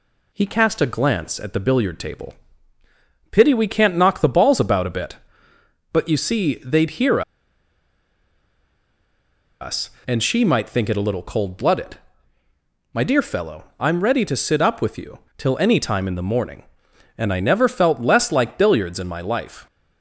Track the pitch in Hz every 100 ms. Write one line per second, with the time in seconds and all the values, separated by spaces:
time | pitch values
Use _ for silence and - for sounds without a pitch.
0 | _ _ _ - 202 226 220 - 131 113
1 | 139 95 80 - 101 98 101 131 98 82
2 | 78 - - - _ _ _ _ _ _
3 | _ _ _ - 262 240 214 - 214 175
4 | 185 - 147 147 240 277 101 98 90 90
5 | 85 - _ _ _ _ _ _ _ 160
6 | 156 151 - 233 170 117 127 156 160 -
7 | 262 127 87 _ _ _ _ _ _ _
8 | _ _ _ _ _ _ _ _ _ _
9 | _ _ _ _ _ _ 65 - - -
10 | - 120 - 233 220 120 104 123 107 101
11 | 104 95 - 113 98 90 131 185 - -
12 | _ _ _ _ _ _ _ _ _ 117
13 | 180 285 - 92 80 78 - _ 139 175
14 | 208 269 202 135 - 147 180 233 - -
15 | - - _ - 135 131 196 185 - 98
16 | 95 90 92 120 95 69 - _ _ _
17 | _ - 110 92 101 190 247 - 175 127
18 | 120 220 - 147 120 - 208 123 87 87
19 | 90 85 90 113 76 - - _ _ _